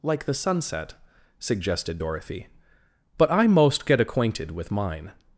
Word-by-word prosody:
"Like 150 Hz, 0 st, -2 dB
the 140 Hz, -, -1 dB
sunset," 140 Hz, -, -3 dB, 0.4 s
suggested 80 Hz, 0 st, -3 dB
Dorothy. 80 Hz, -1 st, -8 dB, 0.7 s
"But 160 Hz, 0 st, +5 dB
I 220 Hz, +6 st, +5 dB
most 150 Hz, -8 st, +5 dB
get 135 Hz, -5 st, +4 dB
acquainted 110 Hz, -8 st, -2 dB
with 85 Hz, +2 st, -10 dB
mine." 95 Hz, -7 st, -5 dB
125 Hz, 135 wpm, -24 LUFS, -, 0.7 s, But